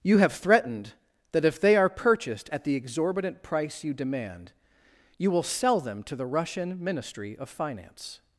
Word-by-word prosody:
You 210 +3 +6
have 185 -5 +6
threatened 120 - +2 0.4
that 160 -1 +2
if 160 - +3
they 205 +1 +7
are 190 -2 +6
purchased 190 - 0
at 145 - -5
the 145 -1 0
exorbitant 165 +9 -3
price 155 -1 -4
you 150 -2 -3
demand 120 -11 -7 0.7
you 190 +3 +2
will 175 -3 +2
sell 250 0 +2
them 105 -6 -9
to 145 - -10
the 130 -1 -6
Russian 170 +6 -4
Ministry 110 - -7
of 135 - -11
Finance. 125 - -9
155 Hz, 170 wpm, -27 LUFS, 125-185 Hz, 0.7 s, they